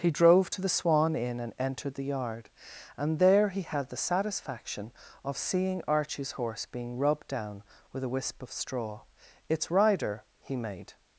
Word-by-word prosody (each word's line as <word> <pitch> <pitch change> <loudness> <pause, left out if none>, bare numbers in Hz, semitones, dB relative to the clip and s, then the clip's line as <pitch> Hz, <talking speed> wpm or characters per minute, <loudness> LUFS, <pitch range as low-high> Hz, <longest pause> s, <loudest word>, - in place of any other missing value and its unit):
He 175 - +4
drove 170 +3 +7
to - - -4
the 195 - 0
Swan 160 -2 +4
inn 120 -1 -2
and 120 -1 -6
entered 135 +1 -3
the 135 - -5
yard, 120 -5 -4 0.5
and 155 +2 -1
there 200 +3 +7
he 195 0 -4
had 145 -4 -3
the - - -9
satisfaction 145 - -2 0.3
of 140 -1 -4
seeing 185 +2 0
Archie's 150 -2 0
horse 115 -3 -4
being 120 0 -7
rubbed 145 +3 +1
down 105 -6 -6 0.3
with 130 0 -4
a - - -3
wisp 130 +1 -3
of 130 - -10
straw. 110 -5 -5 0.5
Its 155 -1 0
rider, 185 - +3 0.2
he 135 - -6
made 110 -7 -7
140 Hz, 170 wpm, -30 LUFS, 120-170 Hz, 0.5 s, drove